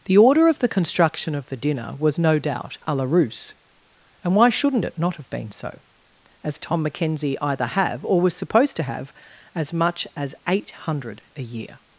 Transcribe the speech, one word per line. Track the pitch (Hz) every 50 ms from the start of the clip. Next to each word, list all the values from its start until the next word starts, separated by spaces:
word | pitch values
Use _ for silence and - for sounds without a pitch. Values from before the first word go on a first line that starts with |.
| _
The | - 185
order | 196 220 254 269 311 330
of | 330 294 -
the | -
construction | 226 - 190 170 - - - 170 156 - - - 165 151
of | 143 131 -
the | 139
dinner | 117 127 147 147 127 113 - 131
was | 135 151 151 143
no | 170 165 160 156 151
doubt | 139 151 131 - - 139 - - -
à | - 147
la | 135 135
Russe; | 127 151 180 151 110 - - - - - _ _ _ _ _ _ _ _ _ _ _ _ _ -
and | 180 185
why | 208 233 240
shouldn't | - - - 277 262 233 -
it | - -
not | - 165 180 165
have | - 135 _
been | 120 117 113 104
so, | - - - - - - _ _ _ _ _ _ _ _ _ _ _ _ -
as | 151 143
Tom | - - - 170 165
Mackenzie | 156 151 - - 170 160 160 139 151 143 135 -
either | - 147 139 131 127
have | 113 - 190 185 113 104 131 160
or | - - 175
was | 175 180 -
supposed | - 170 - - 220 277 277 -
to | - 135
have | 127 123 - 135 - _ - - - - - - - _
as | 170 156 - 170
much | 165 165 175 170 - - - _
as | 147 143 135 - - _
eight | - 185 202 160 -
hundred | - - - - 156 143 127 117 104 107 _ _ _
a | -
year? | 127 113 120 113 110 - - - _ _ _